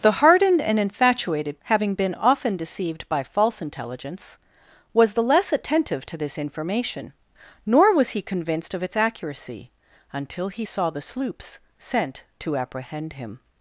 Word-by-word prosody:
The 215 Hz, 0 st, +6 dB
hardened 350 Hz, -, +7 dB
and 215 Hz, -5 st, +1 dB
infatuated 195 Hz, -, +1 dB
having 210 Hz, -3 st, +1 dB
been 190 Hz, -1 st, -1 dB
often 245 Hz, -1 st, +2 dB
deceived 165 Hz, 0 st, -6 dB
by 150 Hz, -4 st, -1 dB
false 215 Hz, -, 0 dB
intelligence, 140 Hz, +2 st, -9 dB, 0.6 s
was 225 Hz, -2 st, +5 dB
the 230 Hz, -, +1 dB
less 315 Hz, +8 st, +3 dB
attentive 295 Hz, -, 0 dB
to 165 Hz, -, -6 dB
this 150 Hz, -2 st, -5 dB
information, 155 Hz, +11 st, -4 dB, 0.5 s
nor 335 Hz, -, +7 dB
was 265 Hz, -6 st, +3 dB
he 210 Hz, -, -3 dB
convinced 170 Hz, -2 st, -4 dB
of 185 Hz, -, -5 dB
its 185 Hz, +4 st, -5 dB
accuracy 145 Hz, -, -3 dB, 0.4 s
until 140 Hz, +7 st, -5 dB
he 220 Hz, +3 st, -7 dB
saw 190 Hz, -5 st, -1 dB
the 145 Hz, -2 st, -8 dB
sloops 260 Hz, -, -6 dB, 0.2 s
sent 185 Hz, -, -3 dB
to 155 Hz, -4 st, -3 dB
apprehend 130 Hz, +5 st, -7 dB
him. 120 Hz, -2 st, -12 dB
190 Hz, 150 wpm, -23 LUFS, 150-230 Hz, 0.6 s, hardened